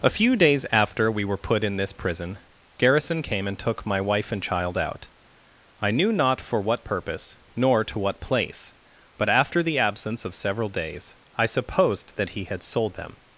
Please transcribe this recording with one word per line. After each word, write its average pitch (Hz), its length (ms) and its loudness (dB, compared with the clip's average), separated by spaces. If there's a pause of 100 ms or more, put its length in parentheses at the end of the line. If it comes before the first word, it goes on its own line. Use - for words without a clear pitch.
A 131 60 6
few 240 260 4
days 147 360 4
after 110 400 2
we 107 120 -2
were 98 140 -2
put 107 260 0
in 101 120 0
this 98 180 -2
prison, 87 460 -4 (400)
Garrison 147 420 4
came 98 260 -2
and 98 100 -4
took - 280 -4
my 98 160 0
wife 104 300 0
and 104 100 -4
child 90 340 -2
out, 78 340 -4 (720)
I 104 120 2
knew 165 200 2
not 135 300 2
for - 180 -2
what 107 240 0
purpose, - 540 -4 (180)
nor 120 280 4
to - 160 -6
what 98 200 -2
place, - 540 -2 (460)
but 107 100 2
after 135 320 4
the 160 160 -2
absence 110 480 -2
of 90 80 -4
several 104 360 -2
days 80 460 -6 (220)
I 113 80 4
supposed - 720 0
that 98 140 -2
he 98 120 -6
had 92 200 -6
sold 110 340 -2
them. 80 220 -12 (220)